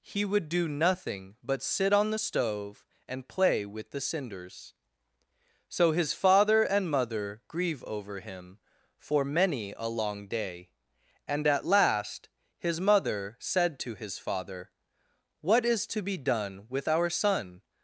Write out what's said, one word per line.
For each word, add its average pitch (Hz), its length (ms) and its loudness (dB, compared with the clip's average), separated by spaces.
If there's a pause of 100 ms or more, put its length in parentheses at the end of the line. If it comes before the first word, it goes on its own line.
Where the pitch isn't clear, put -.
He 202 240 -2
would 190 240 0
do 170 180 0
nothing 143 760 -2
but 131 180 -2
sit 196 320 0
on 208 160 4
the 214 100 -2
stove 107 680 -2 (220)
and 131 200 -8
play 139 380 2
with 107 260 -8
the 143 80 -4
cinders. 98 720 -8 (960)
So 170 240 2
his 156 220 0
father 202 500 6
and 196 260 0
mother 113 580 -2
grieve 165 360 -2
over 101 380 -6
him 92 380 -12 (380)
for 147 260 0
many 143 500 0
a 117 140 -6
long 104 400 -2
day, 98 440 -6 (560)
and 147 180 -2
at 143 200 2
last 156 640 2 (280)
his 170 220 -2
mother 123 600 2
said 175 400 0
to 117 140 -6
his 101 240 -8
father," 92 540 -4 (720)
What 214 220 4
is 233 240 0
to 214 140 -2
be 185 160 -4
done 107 520 -2
with 135 180 -2
our 165 220 2
son 113 520 -2 (220)